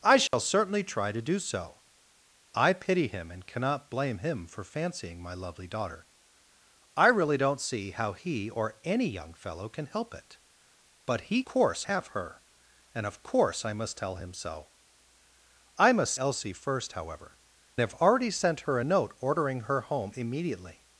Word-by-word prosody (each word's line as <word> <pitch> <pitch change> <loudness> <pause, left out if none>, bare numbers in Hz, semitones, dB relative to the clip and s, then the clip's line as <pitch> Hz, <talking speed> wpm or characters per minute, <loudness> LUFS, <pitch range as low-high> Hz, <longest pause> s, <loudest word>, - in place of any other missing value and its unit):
"I 270 - +11
shall 270 +1 +4
certainly 205 0 +3
try 105 - -2
to 115 +2 -4
do 175 - 0
so. 190 0 -5 0.7
I 180 - +6
pity 185 -4 +1
him, 90 -5 -9
and 90 +2 -15
cannot 135 +5 -2
blame 130 -2 -1
him 155 - -4
for 105 +5 -11
fancying 150 - -6
my 90 +1 -10
lovely 90 0 -11
daughter 105 -2 -7 0.9
I - - +10
really 165 - +6
don't 135 0 +2
see 105 -8 -3
how 115 -1 -2
he 115 - -5
or 110 -1 -4
any 220 +8 +1
young 85 - -8
fellow 95 +5 -10
can 145 +7 -8
help 220 +7 -5
it, - - -17 0.7
but - - 0
he 240 +4 +4
course 255 - +2
have - - -1
her, - - -8 0.5
and - - -4
of - - -7
course 255 - +2
I 110 - -2
must 110 +1 -5
tell 95 -2 -5
him 90 -1 -12
so. 80 -5 -9 1.1
I - - +9
must - - +3
Elsie 130 -6 -1
first 130 +6 -3
however, - - -11 0.4
have - - +1
already 240 +1 +6
sent 175 -3 +1
her 135 -5 +1
a - - -1
note 190 +9 +2
ordering 135 -2 0
her 135 +4 0
home 105 -1 -4
immediately." 115 - -5
130 Hz, 170 wpm, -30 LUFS, -, 1.1 s, I